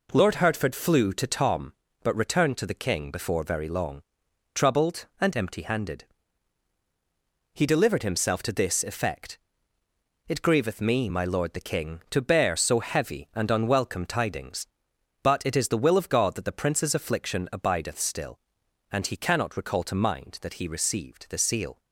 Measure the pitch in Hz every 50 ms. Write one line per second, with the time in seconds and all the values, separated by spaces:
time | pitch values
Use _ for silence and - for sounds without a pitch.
0 | _ _ - 135 185 208 202 - 180 165 151 - - 131 - - - - 170 139
1 | 110 95 92 - - - - - 139 120 92 76 69 65 _ _ _ _ _ _
2 | _ 117 110 107 110 - - 175 170 147 123 - 113 90 95 _ - 131 104 78
3 | 73 71 - 90 - - 87 82 78 - 85 78 78 78 82 90 87 73 69 71
4 | _ _ _ _ _ _ _ _ _ _ _ - 151 135 120 143 156 170 170 -
5 | - _ _ _ 202 196 175 120 95 87 - - 78 - 110 110 104 85 73 -
6 | - _ _ _ _ _ _ _ _ _ _ _ _ _ _ _ _ _ _ _
7 | _ _ _ _ _ _ _ _ _ _ _ - 151 139 156 156 202 233 214 139
8 | - 101 87 - - 104 90 - - - 95 - 98 87 - - - 107 - -
9 | - 101 71 _ - - - _ _ _ _ _ _ _ _ _ _ _ _ _
10 | _ _ _ _ _ - 170 - - 170 160 147 113 110 - - 107 113 120 131
11 | 127 98 87 90 90 90 92 90 87 82 - 90 - - - 87 78 78 82 82
12 | _ _ - 139 123 - 165 165 135 95 82 - - - 123 117 - - - 160
13 | 127 - 76 67 71 _ _ 110 110 101 113 107 113 113 139 135 123 - - 92
14 | 87 - - 120 117 107 78 69 67 64 - - - _ _ _ _ _ _ _
15 | _ _ _ _ _ 135 143 - - 135 - 139 117 - 123 110 120 160 180 196
16 | 170 - - 120 104 92 - - - - - - - 147 151 - - 147 - 156
17 | - - 120 - - - - 95 90 - - 92 - 98 92 85 76 78 76 -
18 | - - - - 76 64 60 _ _ _ _ _ _ _ _ _ _ _ - 101
19 | 95 - - - - - 175 160 107 80 - 95 - - - 92 85 - 98 95
20 | 110 110 85 65 - - - - - 87 - - 90 80 78 - - - - 104
21 | 73 64 - - - _ - 78 - - 120 113 90 67 62 _ _ _